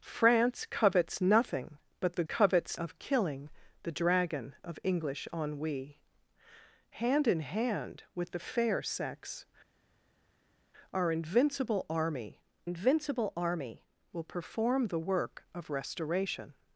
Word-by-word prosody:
France 240 - +4
covets 195 - +3
nothing 185 - +3 0.2
but 180 -1 0
the 175 - +1
covets 180 +1 +3
of 170 +1 -6
killing 155 - -1 0.3
the 170 - -4
dragon 170 -6 +1
of 170 -3 -9
English 165 -7 -1
ennui. 150 -3 -4 0.9
Hand 255 +3 +2
in 170 - +4
hand 210 - -3
with 175 -1 -4
the 175 - -4
fair 235 +5 0
sex, - - -5 1.5
our 180 -3 +1
invincible 230 - +2
army 160 -8 -2 0.2
invincible 245 - +1
army 170 -9 -3 0.3
will 165 - -4
perform 225 +10 0
the 170 -6 -1
work 185 +2 -2
of 175 -2 -9
restoration. 160 +2 -3
175 Hz, 110 wpm, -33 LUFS, 160-225 Hz, 1.5 s, France